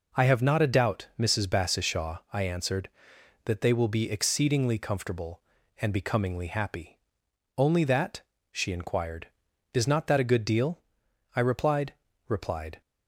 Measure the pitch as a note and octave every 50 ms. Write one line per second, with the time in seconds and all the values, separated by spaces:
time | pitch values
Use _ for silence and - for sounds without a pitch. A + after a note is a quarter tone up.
0 | _ _ _ - C3 C3 C3+ A2+ B2+ C#3 D3 D#3+ D#3+ C3+ A#2 C3 B2 A2 F#2+ -
1 | - _ _ - A#2 G#2+ - A2+ G2+ F#2+ G#2+ G2 F2+ - - F#2+ F2+ - - F2+
2 | D#2+ D#2+ E2 - _ _ - G2+ G2 F2+ F2 F2+ - - F#2+ G2 F#2+ - _ _
3 | - - - - - - _ _ _ - A2 - - A#2+ A#2+ A#2 A#2+ A2 G#2+ A2+
4 | A2+ - G#2+ - - - - - D3 C#3+ D3 C#3 C3 B2 A2+ G#2 - - G#2 F#2+
5 | - - F2+ F2 E2+ E2 E2+ _ _ _ _ _ _ _ _ - - G#2+ G2 G2+
6 | - - - A2+ G2 F#2 F2+ F2 F2+ E2 - A2 G#2 F#2+ - F2 D2+ - _ _
7 | _ _ _ _ _ _ _ _ _ _ _ - C3+ D3+ E3 F3 D#3+ C3+ B2+ C3
8 | F3 - - - _ _ _ _ _ _ _ - - G#2 F2+ F2 E2+ - - F#2
9 | E2+ E2 E2 E2 - _ _ _ _ _ _ _ _ _ - C3 A2 C#3 C#3+ D#3+
10 | - - D3 C#3 C3 A#2 B2 A#2 G#2+ A2 G#2+ A2+ B2+ D#3 F3 _ _ _ _ _
11 | _ _ _ _ _ _ _ B2 A#2+ B2+ B2 - - D3+ D3 C#3+ C#3+ C#3 - _
12 | _ _ _ _ _ - A2 F#2 - - F2 D#2+ D#2+ D#2+ D#2+ - _ _ _ _
13 | _